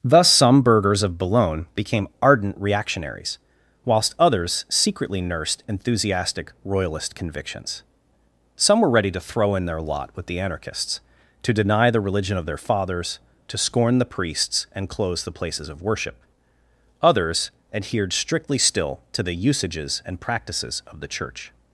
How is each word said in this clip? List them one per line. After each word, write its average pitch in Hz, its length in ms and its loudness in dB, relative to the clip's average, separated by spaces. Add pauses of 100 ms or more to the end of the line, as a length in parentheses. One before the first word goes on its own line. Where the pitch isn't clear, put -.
Thus 160 280 6
some 131 320 8
burghers 104 400 6
of 87 160 -2
Boulogne 90 560 0
became 104 320 -2 (160)
ardent 110 340 4
reactionaries, 95 800 -4 (480)
whilst 110 320 2
others 110 500 2
secretly - 540 -2
nursed 85 460 -4
enthusiastic 98 880 -2 (100)
royalist 92 520 -2
convictions: - 680 -10 (720)
some 214 240 4
were 208 100 4
ready 107 220 4
to 90 80 -6
throw 101 360 0
in 92 100 -2
their 80 160 -4
lot 73 340 -6
with - 120 -12
the 87 120 -6
anarchists, - 600 -8 (420)
to - 80 0
deny 107 400 4
the 113 80 2
religion 98 380 -2
of 82 80 -4
their 78 120 -6
fathers, 95 600 -4 (300)
to - 80 -8
scorn 120 400 0
the 123 80 2
priests - 680 -6
and 98 160 -6
close 90 380 -4
the 82 100 -10
places 78 320 -8
of 76 140 -14
worship; - 420 -6 (800)
others 92 500 2 (220)
adhered 104 400 -4
strictly - 440 -2
still 76 440 0 (100)
to - 100 -4
the 90 120 -2
usages 85 720 -2
and 95 160 -8
practices - 680 -6
of 76 140 -16
the 71 80 -10
Church. - 420 -10 (220)